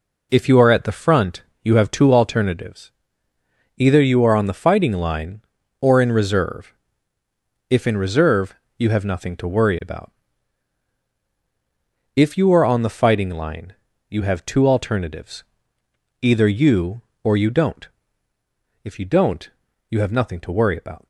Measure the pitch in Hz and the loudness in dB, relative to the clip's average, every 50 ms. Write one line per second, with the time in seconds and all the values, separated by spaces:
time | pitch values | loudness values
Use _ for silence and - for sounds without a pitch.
0 | _ _ _ _ _ _ 131 123 - - 131 123 120 117 117 101 - - 98 - | _ _ _ _ _ _ -2 0 2 4 4 6 6 4 4 2 0 -6 -10 -4
1 | - - 160 135 101 90 - - _ _ _ _ _ 110 113 113 107 - - - | 0 0 2 2 0 -2 -6 -14 _ _ _ _ _ 0 2 2 2 0 0 2
2 | 143 139 131 120 113 - - 117 104 98 87 85 - 98 - - - _ _ _ | 4 4 6 4 2 2 -2 -2 -2 -2 -4 -8 -10 -16 -16 -20 -20 _ _ _
3 | _ _ _ _ _ _ _ _ _ _ _ _ _ _ _ _ 131 135 139 151 | _ _ _ _ _ _ _ _ _ _ _ _ _ _ _ _ 2 4 4 4
4 | 143 131 127 123 120 113 110 107 101 98 95 - - 165 196 214 180 127 101 87 | 4 4 2 2 4 4 2 2 0 -2 -6 -2 0 0 2 2 0 -2 -2 -2
5 | 85 82 80 78 78 87 101 107 _ _ _ _ _ _ _ _ - 135 127 127 | -4 -4 -4 -6 -8 -10 -14 -18 _ _ _ _ _ _ _ _ 2 2 4 4
6 | 127 120 117 110 104 98 104 95 85 - - - - _ _ _ _ _ _ _ | 4 2 2 0 0 0 0 -2 -2 -2 -8 -14 -18 _ _ _ _ _ _ _
7 | _ _ _ _ _ _ _ _ _ _ _ _ _ _ 127 120 - 123 110 101 | _ _ _ _ _ _ _ _ _ _ _ _ _ _ -2 -2 0 -2 -4 -2
8 | 95 95 98 139 175 165 117 98 95 - - _ _ _ _ _ 120 110 110 107 | -4 -2 0 0 2 2 2 0 -2 -6 -12 _ _ _ _ _ -2 -2 0 -2
9 | 98 101 92 92 - 90 87 - - 87 90 110 113 107 92 82 - 87 - - | -2 -4 -8 -6 -8 -12 -10 -10 -10 -6 -2 0 0 0 0 -4 -6 -10 -12 -14
10 | - _ _ _ _ _ _ _ _ _ _ _ _ _ _ _ _ _ _ _ | -14 _ _ _ _ _ _ _ _ _ _ _ _ _ _ _ _ _ _ _
11 | _ _ _ _ _ _ _ _ _ _ _ _ _ _ _ _ _ _ _ _ | _ _ _ _ _ _ _ _ _ _ _ _ _ _ _ _ _ _ _ _
12 | _ _ _ 135 151 151 - 180 190 190 180 170 143 110 123 120 117 107 - - | _ _ _ 0 0 0 2 0 2 2 4 4 2 2 0 0 -2 -4 -2 0
13 | - 113 110 101 98 92 87 80 80 78 80 82 85 92 - _ _ _ _ _ | 2 2 2 0 -2 -6 -6 -8 -8 -10 -10 -12 -16 -20 -20 _ _ _ _ _
14 | _ _ 104 107 95 98 95 87 _ - - 135 135 135 131 123 - - 110 98 | _ _ -8 -6 -4 -4 -4 -4 _ -4 -2 0 2 2 2 0 -2 -4 -6 -6
15 | 87 80 80 78 - - - - _ _ _ _ _ _ _ _ _ _ _ _ | -6 -8 -10 -14 -16 -18 -20 -20 _ _ _ _ _ _ _ _ _ _ _ _
16 | _ _ _ _ - 123 120 110 110 104 101 107 156 151 117 92 85 87 107 120 | _ _ _ _ 0 0 2 4 2 2 2 2 2 2 2 2 -2 -4 -8 -12
17 | _ _ _ _ _ 110 104 101 104 113 120 165 160 117 - _ - - _ _ | _ _ _ _ _ -2 0 0 0 0 0 0 -2 -2 -4 _ -20 -20 _ _
18 | _ _ _ _ _ _ _ _ _ _ _ _ _ _ _ _ _ 107 - - | _ _ _ _ _ _ _ _ _ _ _ _ _ _ _ _ _ -16 -12 -12
19 | 95 95 156 185 190 123 85 82 - - _ _ _ _ _ _ _ _ 113 107 | -6 -2 0 0 0 0 -4 -6 -12 -20 _ _ _ _ _ _ _ _ -2 -2
20 | 104 92 110 127 117 - 92 85 - - 85 104 113 104 82 - _ 85 85 - | -2 -2 -2 -4 -4 -4 -8 -12 -10 -6 -2 0 0 0 -2 -4 _ -14 -18 -16
21 | _ | _